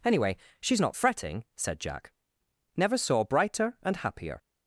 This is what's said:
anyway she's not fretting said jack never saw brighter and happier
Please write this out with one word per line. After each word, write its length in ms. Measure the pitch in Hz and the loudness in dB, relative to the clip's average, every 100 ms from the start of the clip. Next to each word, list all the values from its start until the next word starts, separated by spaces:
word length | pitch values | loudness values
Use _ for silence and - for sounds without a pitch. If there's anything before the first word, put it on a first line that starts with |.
anyway 340 | 240 196 98 95 - _ | 4 4 2 -2 -12 _
she's 200 | - 214 | -2 2
not 160 | 147 - | 2 2
fretting 500 | 247 233 76 90 - | 0 0 -6 -8 -10
said 240 | - - 76 | -8 -6 -4
jack 320 | 80 69 - _ _ _ _ _ _ - | -6 -8 -14 _ _ _ _ _ _ -2
never 220 | 202 247 | 0 0
saw 260 | - 120 | 2 0
brighter 560 | 107 143 208 - 226 - | 2 2 0 0 -4 -2
and 140 | 185 185 | -4 -2
happier 440 | 101 - 82 60 _ _ | -4 -6 -10 -10 _ _